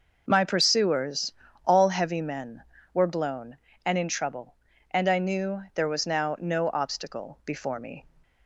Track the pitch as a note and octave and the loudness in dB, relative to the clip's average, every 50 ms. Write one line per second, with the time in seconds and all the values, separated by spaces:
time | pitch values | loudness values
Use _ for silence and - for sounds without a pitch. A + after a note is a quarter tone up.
0 | _ _ _ _ _ - G3 F#3+ F#3+ - - F#3 - - - A3+ G#3+ F#3 D#3 C3 | _ _ _ _ _ 2 4 4 4 2 2 2 2 4 4 2 4 2 2 0
1 | C3 C#3+ C#3+ - - - _ - - - _ - _ - F3+ F#3+ F#3+ F#3+ F#3 F3+ | 0 -2 -4 -6 -6 -8 _ -16 -20 -20 _ -4 _ 4 6 6 6 6 4 0
2 | F3 E3 F3 E3 D#3+ D3+ C#3 C#3 B2+ A#2+ A#2 A2+ - - - - - _ _ F3+ | 0 0 0 -4 -2 -4 -4 -6 -8 -10 -12 -16 -20 -20 -20 -20 -20 _ _ 2
3 | F#3 E3+ E3+ E3 D#3 C#3+ C3+ B2+ A#2 A#2 C3+ _ _ _ _ _ _ F3+ F3+ F3+ | 2 2 2 -2 -2 -2 -2 -6 -10 -14 -18 _ _ _ _ _ _ 0 0 0
4 | F3 E3 - - D#3+ C#3 B2+ B2+ A#2 - _ _ _ _ _ _ _ _ - F#3 | 0 -2 -2 -2 -4 -4 -4 -8 -12 -14 _ _ _ _ _ _ _ _ -2 2
5 | F#3 F#3 F#3 F#3 F#3 F#3+ F#3+ F#3+ F#3+ F#3+ G3 G3 G3 F#3+ _ - D#3+ D3+ D3+ D#3 | 2 4 2 2 2 0 0 -2 -2 -4 -4 -8 -10 -6 _ -2 0 0 0 -2
6 | - E3+ D#3+ D#3 D3+ D3+ D3+ - F3 E3+ E3 E3 E3 E3 - D3+ C#3+ - - - | -2 -2 0 0 0 -2 -2 -4 -4 -2 0 0 0 0 0 -2 -2 -2 -4 -10
7 | - - - A#2 G2+ A2+ D3+ - _ - D3 - - C#3 B2 A#2 A#2 G#2+ - C#3+ | -10 -10 -10 -10 -10 -10 -16 -12 _ -8 -8 -6 -6 -6 -6 -6 -10 -12 -16 -16
8 | - - _ - _ _ _ _ _ | -18 -20 _ -20 _ _ _ _ _